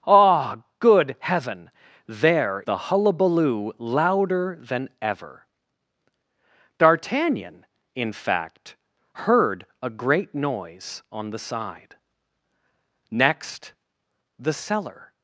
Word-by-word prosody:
Ah, 200 -7 +7 0.2
good 205 - +6
heaven! 130 - -4 0.4
There 110 -4 +1
the - - -2
hullabaloo 170 - +1
louder 180 - 0
than 125 +1 -6
ever!" 105 -4 -7 1.3
D'Artagnan, 200 - +2 0.3
in 115 -4 -4
fact, - - -5 0.4
heard - - +2 0.2
a 125 - -5
great 140 - -1
noise 125 - -6
on 110 -1 -9
the 115 - -9
side 115 0 -9 1.2
next - - 0 0.6
the 155 - -2
cellar. 210 +8 -6
145 Hz, 85 wpm, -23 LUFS, 115-185 Hz, 1.3 s, Ah